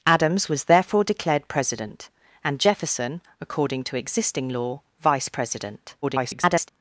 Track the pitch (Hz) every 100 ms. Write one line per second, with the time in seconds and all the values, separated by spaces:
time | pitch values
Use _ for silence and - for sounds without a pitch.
0 | - 165 156 190 - 147 - 170 185 208
1 | 208 208 170 147 - 147 131 113 107 110
2 | - _ _ _ 151 139 202 202 156 -
3 | 123 170 _ _ - - 139 131 127 127
4 | 127 - 220 - 131 123 123 135 _ _
5 | 156 135 - - 120 110 104 104 - -
6 | 139 135 123 - 180 151 - _